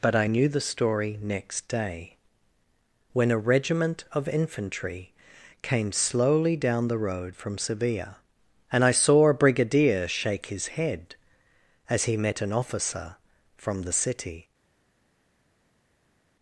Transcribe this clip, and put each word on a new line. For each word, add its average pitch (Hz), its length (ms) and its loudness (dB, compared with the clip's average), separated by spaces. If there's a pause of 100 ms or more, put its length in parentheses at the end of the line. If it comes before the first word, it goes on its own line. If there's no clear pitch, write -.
But 113 140 2
I 107 120 2
knew 117 220 2
the 143 140 -2
story 107 600 -2
next 101 460 -8
day 92 480 -6 (960)
when 120 180 2
a 113 80 2
regiment 160 760 0
of 143 160 -2
infantry 98 840 -4 (480)
came 110 300 0
slowly 151 640 2
down 120 320 0
the 113 120 -2
road 90 380 -4
from 101 220 -8
Sevilla, 104 640 -4 (520)
and 123 140 4
I 127 80 6
saw 151 360 6
a 147 60 4
brigadier 127 720 4
shake 101 400 -4
his 98 220 -8
head 117 480 -6 (720)
as 117 160 0
he 117 120 0
met 107 260 -2
an 101 100 -2
officer 101 640 -4 (400)
from 98 260 -4
the 87 100 -6
city. 85 560 -6 (1900)